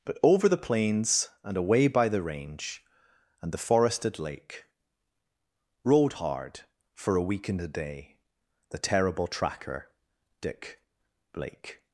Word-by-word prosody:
But 445 0 -7
over 200 - +7
the 180 - +3
plains 110 -6 +2
and 100 -1 -7
away 110 +9 +5
by 120 -4 +3
the 105 -4 -1
range 75 -2 -8 0.6
and 85 - -7
the - - -6
forested 115 -2 +2
lake, 75 -3 -11 1.2
Rode 145 +1 +5
hard, - - -7 0.3
for 100 - -1
a 90 - +2
week 100 +3 -4
and 95 -3 -2
a 85 - -6
day, 75 -2 -9 0.5
the - - -9
terrible 95 -3 +1
tracker, - - -5 0.5
Dick - - -10 0.5
Blake. - - -11
100 Hz, 130 wpm, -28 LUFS, 85-120 Hz, 1.2 s, over